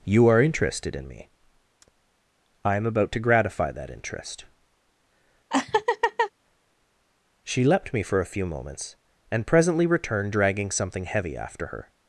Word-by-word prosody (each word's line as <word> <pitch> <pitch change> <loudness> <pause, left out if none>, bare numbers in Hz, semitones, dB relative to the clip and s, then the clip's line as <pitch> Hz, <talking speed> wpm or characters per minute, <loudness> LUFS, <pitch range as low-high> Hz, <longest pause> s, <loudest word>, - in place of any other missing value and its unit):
You 115 +5 +6
are 115 0 +8
interested 160 - 0
in 70 -1 -11
me 65 - -18 1.4
I 100 0 +3
am 105 +3 -1
about 110 -3 +1
to 125 - -3
gratify 115 -2 +2
that - - -12
interest.' - - -11 3.0
"She 130 - 0
leapt 190 +8 +3
me 110 -6 -1
for 95 +1 0
a 90 - -8
few 95 -3 -3
moments, 80 - -9 0.4
and 110 0 -1
presently 165 +1 +5
returned 110 -12 -1
dragging 100 -1 +1
something 95 -2 -2
heavy - - -4
after - - -9
her. - - -13
105 Hz, 135 wpm, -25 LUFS, 100-120 Hz, 3.0 s, are